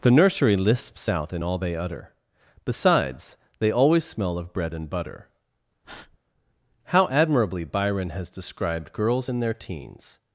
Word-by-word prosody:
"'The 125 - +6
nursery 140 - +6
lisps 105 +6 0
out 75 +4 -2
in 85 -1 -4
all 90 +2 -2
they 90 -2 -4
utter; 85 0 -7 0.5
Besides, 65 -2 +1 0.2
they 110 -1 +2
always 150 +8 +4
smell 95 - -3
of 90 0 -8
bread 80 -3 -4
and 80 -1 -8
butter.' - - -7 1.6
"How 185 +1 +4
admirably 125 - +2
Byron 100 +3 -2
has 90 +2 -8
described 85 -3 -6
girls 125 +4 0
in 120 -1 -2
their 115 -1 -1
teens!" 90 -9 -13
95 Hz, 145 wpm, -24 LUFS, 85-125 Hz, 1.6 s, The